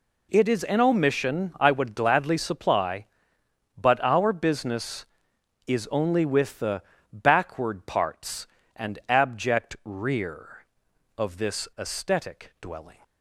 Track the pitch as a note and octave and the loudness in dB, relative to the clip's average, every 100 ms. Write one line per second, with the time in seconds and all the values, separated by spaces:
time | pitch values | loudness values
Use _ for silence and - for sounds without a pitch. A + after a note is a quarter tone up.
0 | _ _ _ G3 G#3+ A3 - G#3 B3+ A#3 | _ _ _ 2 4 0 0 2 4 4
1 | C#3+ - C3 D#3 F#3+ - C#3 C#3 B2 G#2+ | 2 2 -2 -2 -6 4 4 4 -2 0
2 | A2+ C3+ C#3+ E3 - E3+ - A2+ F#2 F#2+ | 2 2 2 -4 -2 -4 2 2 0 -6
3 | G#2+ _ _ _ _ _ _ - B2 B2 | -12 _ _ _ _ _ _ 0 2 4
4 | B2 D#3 G#3 F3+ E3 C#3+ B2+ A#2 - - | 2 2 2 0 -2 -2 -4 -6 -8 -14
5 | - _ _ _ _ _ - B2+ G#2 C#3+ | -18 _ _ _ _ _ -4 -4 -2 -2
6 | D#3+ E3+ D#3 C3+ C#3 - A2 G2 _ _ | 0 0 2 0 0 -4 -4 -4 _ _
7 | _ G#2+ C#3+ D#3+ F#3 - A#2 G2 - G2+ | _ 2 4 4 0 -6 -4 -6 -4 -2
8 | E2 - - - - _ _ - G#2 G2+ | -2 -4 -14 -14 -14 _ _ -10 -10 -10
9 | - B2+ C3+ A2+ A#2+ A#2 _ - G#2+ G2 | 2 2 2 -2 -2 -2 _ -16 -12 -8
10 | A#2 C3 F2+ D2+ - - _ _ _ _ | -4 -4 -4 -8 -18 -20 _ _ _ _
11 | _ - G#2 F2 G#2+ - - - G2 - | _ -6 -6 -2 -4 -4 -10 -10 -10 -8
12 | - F#3 - - - _ F2+ D#2 E2 - | -2 -2 -2 -16 -20 _ -12 -12 -14 -20
13 | _ _ | _ _